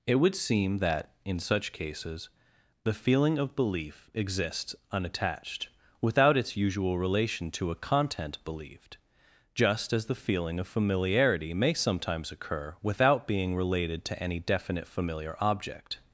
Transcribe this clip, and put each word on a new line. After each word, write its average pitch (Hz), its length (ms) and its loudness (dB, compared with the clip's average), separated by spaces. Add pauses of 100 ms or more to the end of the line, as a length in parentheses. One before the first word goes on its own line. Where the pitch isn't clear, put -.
It 120 80 4
would 175 200 4
seem 101 440 2
that, 82 340 0 (120)
in 92 140 -2
such - 340 0
cases, 80 560 -8 (540)
the 110 100 0
feeling 143 440 4
of 139 180 -4
belief 90 600 -2
exists 95 600 -4 (160)
unattached, - 800 -4 (320)
without 135 340 6
its 123 220 0
usual 95 400 2
relation 92 540 0
to 87 180 -2
a 82 60 -2
content 139 680 -2
believed, 78 540 -12 (560)
just 110 400 2
as 110 140 0
the 131 80 -2
feeling 87 440 0
of 90 80 -4
familiarity 95 880 2
may 123 200 2
sometimes 85 580 -2
occur 78 500 -8
without 127 460 2
being 92 280 0
related 90 500 -2
to - 180 -6
any 87 160 -2
definite 90 480 -2
familiar 80 540 -4
object. - 580 -4 (140)